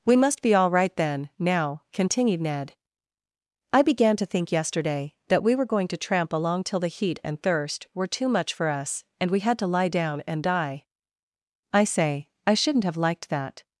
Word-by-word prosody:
"We 240 +1 +7
must 275 +3 +4
be 220 -4 +5
all 185 -2 +5
right 180 0 +3
then, 145 -4 -2
now," 165 -5 -1
continued 195 -1 +1
Ned. 145 -3 -4 1.0
"I 270 - +7
began 235 -8 +4
to 200 - -1
think 175 -1 -3
yesterday 155 -3 -2
that 185 +1 +3
we 230 +3 +4
were 270 0 -1
going 210 -4 0
to 175 - -5
tramp 170 -1 -1
along 170 +3 -1
till 190 0 -2
the 175 - -1
heat 170 -1 -3
and 150 0 -6
thirst 155 -5 -1
were 190 +1 -3
too 260 +7 -2
much 205 -9 +1
for 165 - -2
us, 140 -2 -3 0.2
and 180 - 0
we 195 +2 +2
had 235 +2 +1
to 200 - -1
lie 180 +1 +1
down 155 -4 -2
and 155 -1 -5
die. 155 -6 -2 0.9
I 205 +1 +6
say, 150 -8 0 0.2
I 205 - +5
shouldn't 255 +1 +3
have 175 -3 -3
liked 165 0 -1
that." 140 -4 -5
180 Hz, 200 wpm, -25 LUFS, 155-205 Hz, 1.0 s, We